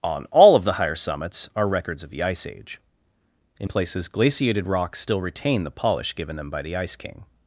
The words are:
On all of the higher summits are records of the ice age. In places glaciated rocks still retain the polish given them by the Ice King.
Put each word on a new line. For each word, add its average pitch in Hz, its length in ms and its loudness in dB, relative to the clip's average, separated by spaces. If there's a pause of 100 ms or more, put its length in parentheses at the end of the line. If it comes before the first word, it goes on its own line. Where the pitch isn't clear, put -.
On 78 280 -4
all 185 240 10
of 101 80 4
the 92 100 0
higher 80 220 -2
summits 80 600 -6
are 104 120 0
records 87 360 -4
of 76 60 -14
the 76 140 -6
ice 90 220 -2
age. - 340 -16 (800)
In 98 100 -6
places 92 440 -2
glaciated 113 580 2
rocks 92 340 -2
still 98 220 -2
retain 101 400 -2
the 76 80 -4
polish - 460 -2
given 78 200 -6
them 73 140 -8
by 73 140 -6
the 82 120 -8
Ice 90 200 -4
King. - 280 -16 (220)